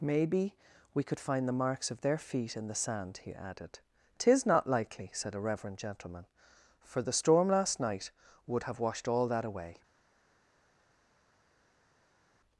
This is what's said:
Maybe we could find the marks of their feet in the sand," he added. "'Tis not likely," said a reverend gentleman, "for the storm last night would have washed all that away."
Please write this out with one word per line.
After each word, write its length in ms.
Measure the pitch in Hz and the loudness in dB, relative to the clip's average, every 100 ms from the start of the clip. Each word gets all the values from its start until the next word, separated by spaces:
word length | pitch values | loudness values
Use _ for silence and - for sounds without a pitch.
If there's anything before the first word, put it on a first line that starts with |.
Maybe 540 | 147 147 160 185 196 _ - - _ | 2 2 4 2 0 _ -20 -20 _
we 100 | 147 | -4
could 160 | 135 - | -2 -4
find 280 | - 135 127 | 0 0 2
the 60 | |
marks 380 | 127 131 131 - | 2 0 0 -4
of 100 | 113 | -2
their 160 | 139 156 | 0 0
feet 400 | - 131 113 113 | -2 -4 -2 -6
in 100 | 107 | -6
the 80 | |
sand," 460 | 107 - 107 92 - | -4 -2 -4 -6 -10
he 100 | 95 | -12
added. 460 | 87 95 90 82 - _ _ _ _ | -10 -10 -10 -12 -16 _ _ _ _
"'Tis 280 | - 262 | 4 6
not 220 | 226 165 - | 6 4 4
likely," 440 | 123 110 - 92 | 0 0 -10 -10
said 220 | - 107 | -8 -6
a 40 | 98 | -4
reverend 380 | 107 104 104 95 | -2 -4 -6 -8
gentleman, 480 | 107 101 87 87 87 _ - - _ _ | -8 -8 -10 -12 -14 _ -20 -20 _ _
"for 220 | - 131 | -6 -4
the 100 | 123 | -2
storm 360 | 120 - 160 190 | 2 6 6 6
last 300 | 190 196 - | 2 2 -2
night 320 | 120 95 - _ - - - | -2 -2 -8 _ -20 -20 -4
would 160 | 120 | -4
have 160 | 131 113 | -4 -2
washed 280 | 113 113 - | -2 -2 0
all 200 | 120 123 | 0 2
that 180 | 117 | 0
away." 320 | 110 95 85 - _ _ _ _ _ _ _ _ _ _ _ _ _ _ _ _ _ _ _ _ _ _ _ _ _ _ _ | -2 -8 -12 -16 _ _ _ _ _ _ _ _ _ _ _ _ _ _ _ _ _ _ _ _ _ _ _ _ _ _ _